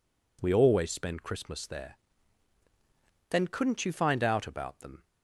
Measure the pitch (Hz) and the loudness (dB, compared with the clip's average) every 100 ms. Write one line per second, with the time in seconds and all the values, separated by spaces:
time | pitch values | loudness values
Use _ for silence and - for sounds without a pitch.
0 | _ _ _ _ 90 98 131 101 82 - | _ _ _ _ 2 6 8 6 0 -4
1 | 90 85 - 98 - 82 - 73 65 - | -6 -8 -8 -10 -8 -12 -10 -10 -12 -18
2 | _ _ _ _ _ _ _ _ _ _ | _ _ _ _ _ _ _ _ _ _
3 | _ _ _ 180 180 - 262 226 190 - | _ _ _ -2 0 -2 -2 -2 -4 0
4 | 156 131 117 110 - 78 67 - 69 65 | 0 2 2 0 -2 -8 -10 -12 -18 -18
5 | _ _ | _ _